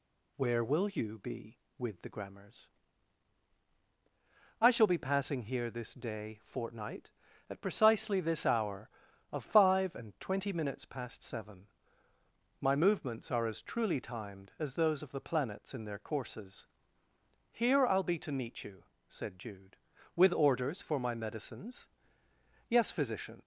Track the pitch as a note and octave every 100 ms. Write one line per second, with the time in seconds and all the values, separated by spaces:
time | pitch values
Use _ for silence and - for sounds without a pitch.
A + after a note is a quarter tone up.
0 | _ _ _ - B2+ A#2+ A2+ D#3 G3+ D#3
1 | A2 G#2+ A#2+ A2+ A2 - _ - A#2+ G2
2 | - - G2 G2 G2+ - - _ _ _
3 | _ _ _ _ _ _ _ _ _ _
4 | _ _ _ _ _ _ A#3+ A#3+ G#3 F3
5 | C3 C#3+ - C3+ G#2+ B2+ A#2+ A2 A2+ C#3+
6 | A#2+ G#2+ G#2+ G#2+ - - A#2 A2+ A2 F3
7 | - _ _ - _ G2 F#3+ - A3 A3
8 | - G3 D#3+ D#3+ D3 A#2 G#2 G2 - _
9 | - _ _ C3+ - G#3+ F#3+ F#3+ F#3+ -
10 | A2 - - G3 G3+ E3+ D3 B2+ - C3+
11 | B2 - - A#2+ G#2 F#2+ G2 _ _ _
12 | _ _ _ _ _ _ C#3 C#3 F3+ G#3
13 | C3 A2+ - A#2+ A2+ G#2+ - - A3 C#3+
14 | - A#2+ G2+ G2 G2 - D3 E3 D#3+ D3+
15 | C#3+ C#3 - D#3+ B2 G#2 - A#2+ G#2+ G2+
16 | - D3 B2 A#2+ F#2+ - - _ _ _
17 | _ _ _ _ _ - A#3+ C#4 C4 F#3+
18 | F3 E3+ - C3+ A#2 - G#2+ F#2+ - _
19 | _ - A2 F#2 A#2 F#2+ F#2+ - _ _
20 | - - F#3 E3+ D3 B2 B2+ F3+ - D3
21 | B2 A#2 A2 A2 - A2 G#3 - - _
22 | _ _ _ _ _ _ _ A#3 - -
23 | A#2+ G#2+ - A2+